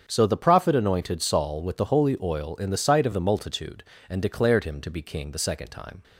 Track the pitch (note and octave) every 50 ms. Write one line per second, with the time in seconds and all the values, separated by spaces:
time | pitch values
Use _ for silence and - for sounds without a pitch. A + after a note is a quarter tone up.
0 | _ - - - A2+ G2 G#2+ - - E3+ F3 F#3 - E3+ D3+ B2+ G#2 G2 F#2 F2+
1 | E2 - F#2 E2 - - - E2+ D2 D2 D2 D2+ E2 F2+ - - G#2 - C3+ D3
2 | D3 C#3 B2+ - F#2+ F2 D#2 D2+ D2+ D#2+ - - G2+ F#2+ G2 - - - C#3+ D#3
3 | C#3+ A#2+ G2 F#2+ F2 G2 G#2+ F#2+ - - - - - - - - - - - -
4 | - - F#2 F#2+ F#2 G2+ - - A#2 A#2+ A#2+ G#2+ - F2 D2 D2 - E2+ D#2+ D#2+
5 | D2 - - D#2+ C#2+ D2 C#2+ D#2 - F#2 D#2+ - C2+ A#1+ - - - - - F#2+
6 | _ _ _